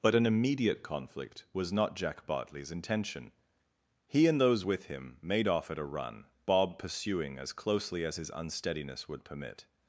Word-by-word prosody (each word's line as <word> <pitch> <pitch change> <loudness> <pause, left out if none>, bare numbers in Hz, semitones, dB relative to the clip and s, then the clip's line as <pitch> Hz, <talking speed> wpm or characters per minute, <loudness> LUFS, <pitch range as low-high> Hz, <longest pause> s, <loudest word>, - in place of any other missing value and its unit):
But 110 +1 +6
an 115 0 +7
immediate 115 +2 +3
conflict 70 -4 -8
was 95 -2 -2
not 105 +1 +2
Jack - - -4
Bartley's 70 +1 -5
intention. 105 +5 -3 0.8
He 150 +3 +7
and 155 -4 +5
those 120 -7 +6
with 95 -1 -1
him 65 -2 -11
made 100 +7 +2
off 85 -5 +2
at 80 - -5
a 75 - -3
run, 75 0 -7 0.2
Bob 95 -2 +4
pursuing 80 -10 -3
as 65 0 -6
closely 100 -5 -1
as 80 - -3
his 80 -2 -7
unsteadiness 75 -4 -5
would - - -9
permit. 70 0 -11
90 Hz, 170 wpm, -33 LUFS, 75-105 Hz, 0.8 s, an